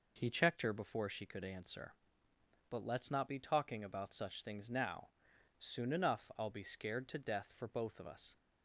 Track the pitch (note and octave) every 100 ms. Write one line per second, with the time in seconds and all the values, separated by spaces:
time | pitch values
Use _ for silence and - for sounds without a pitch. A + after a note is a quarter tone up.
0 | _ - B2 - E3+ - A2+ G#2 G2+ A2+
1 | G#2 - G2+ G2+ F#2 F#2 - - - -
2 | _ _ _ _ _ _ _ A#2+ G#2+ B2
3 | - C#3 C#3 C#3 - D3+ - A2 G2+ G2
4 | G2 - G2 - - G#2 G#2+ B2 A#2 E2+
5 | - _ - - - _ - - A#2+ E3
6 | F3 A2+ - - G#2+ G#2 G2 - G#2+ A#2
7 | C3 D3+ B2+ G2+ - - A2+ A#2+ A2+ -
8 | F2 - - - _ _